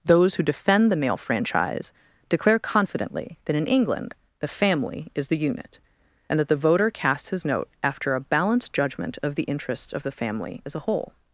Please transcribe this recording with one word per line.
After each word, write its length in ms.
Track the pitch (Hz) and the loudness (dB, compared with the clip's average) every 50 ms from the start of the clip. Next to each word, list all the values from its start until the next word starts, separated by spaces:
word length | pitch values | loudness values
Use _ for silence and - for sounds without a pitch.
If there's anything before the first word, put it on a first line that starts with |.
| _ | _
Those 320 | - 170 170 180 190 - | 6 6 6 6 4 2
who 80 | - 160 | 0 0
defend 480 | 151 143 - - - 196 208 226 226 | 0 -2 0 2 4 4 6 6 4
the 40 | 190 | 4
male 220 | 156 143 123 95 | 2 2 0 0
franchise 760 | - - - 117 101 - - - - 87 - 60 - - - _ _ _ _ _ _ _ | -2 -2 -2 0 0 0 0 0 0 0 0 -2 -6 -8 -10 _ _ _ _ _ _ _
declare 320 | _ - 165 - 214 220 226 | _ -2 2 4 4 4 4
confidently 800 | - - - 214 196 - - - 101 - - 78 - - 165 _ _ | 0 0 0 0 0 0 -2 -6 -6 -4 -6 -8 -8 -8 -14 _ _
that 100 | - 151 | -2 -2
in 120 | 151 160 | 0 0
England 480 | - 254 269 233 156 95 - - - - _ _ _ _ _ | 2 2 2 2 0 -2 -4 -4 -10 -14 _ _ _ _ _
"the 80 | - | -10
family 640 | 147 - - 208 202 180 147 127 - - - 156 - _ | -10 -2 0 0 2 2 0 -2 -4 -6 -10 -12 -6 _
is 140 | 151 139 | -6 -2
the 100 | - 160 | -2 -2
unit," 400 | 151 151 143 - - - - - - _ _ _ _ _ _ _ _ _ _ | 0 0 -2 -2 -4 -10 -16 -20 -20 _ _ _ _ _ _ _ _ _ _
and 100 | 156 156 | 0 0
that 100 | 147 - | 2 2
the 60 | 156 | 0
voter 360 | 143 143 156 170 185 208 220 | 2 4 4 4 4 2 0
casts 400 | - - - 139 139 147 - - | -2 0 0 0 0 0 -4 -6
his 140 | 190 185 - | -8 -4 -2
note 240 | 151 127 87 - _ _ _ | -2 -2 -2 -4 _ _ _
after 320 | - 139 139 - - 143 131 | -2 -2 -2 -2 -2 -2 -2
a 60 | 131 | -2
balanced 520 | 135 _ 143 151 175 208 233 247 - - | 0 _ 0 2 2 2 0 0 -2 -2
judgment 460 | - - 139 135 - - 87 - - - | -2 -2 -2 0 -2 -6 -6 -6 -6 -6
of 120 | - 147 143 | -6 -4 -2
the 80 | 165 | -2
interests 500 | - - 143 147 - - 123 - - - | -2 -2 -4 -4 -4 -6 -6 -6 -6 -8
of 120 | - 131 - | -8 -6 -6
the 60 | 139 | -6
family 520 | - - 117 110 104 110 87 - - - _ | -6 -4 -4 -4 -4 -4 -6 -8 -10 -12 _
as 100 | - - | -10 -10
a 60 | 120 | -6
whole. 340 | - - 220 - - - _ _ _ _ | -4 -2 -2 -2 -4 -8 _ _ _ _